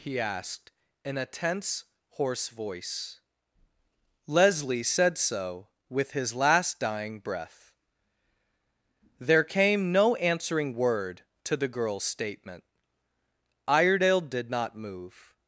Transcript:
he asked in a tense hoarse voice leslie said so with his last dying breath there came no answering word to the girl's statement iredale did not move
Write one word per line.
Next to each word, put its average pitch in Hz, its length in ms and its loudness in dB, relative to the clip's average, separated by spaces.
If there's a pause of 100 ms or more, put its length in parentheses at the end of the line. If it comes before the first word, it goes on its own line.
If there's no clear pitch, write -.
he 135 180 -4
asked 101 520 -6 (340)
in 139 120 -6
a 131 80 -4
tense - 600 -4 (260)
hoarse 131 380 -2
voice 104 720 -8 (1040)
leslie 151 560 2
said 180 340 2
so 92 520 -4 (200)
with 135 220 -2
his 127 220 -4
last 147 460 2
dying 107 400 -4
breath 90 540 -8 (1500)
there 156 240 6
came 196 480 2
no 208 240 4
answering 165 580 0
word 110 500 -2 (200)
to - 120 0
the 139 120 -2
girl's 113 360 -4
statement 98 640 -8 (1040)
iredale 185 540 4
did 123 280 -6
not 117 280 -4
move 92 580 -12 (120)